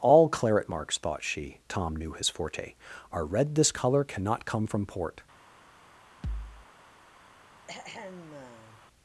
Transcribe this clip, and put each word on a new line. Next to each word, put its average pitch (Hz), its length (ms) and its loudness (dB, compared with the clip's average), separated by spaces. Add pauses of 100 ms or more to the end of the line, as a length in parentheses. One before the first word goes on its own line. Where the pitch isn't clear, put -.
"All 151 280 10
claret 107 380 2
marks," 78 300 -4
thought 76 240 -4
she - 460 -8
Tom 82 280 -2
knew 80 180 -6
his - 140 -4
forte - 460 -6 (380)
"Are 87 120 -2
red 117 300 0
this 147 180 4
color 135 320 2
CANNOT 107 420 -2
come 107 200 0
from 101 220 -2
Port!" 82 340 -6 (3750)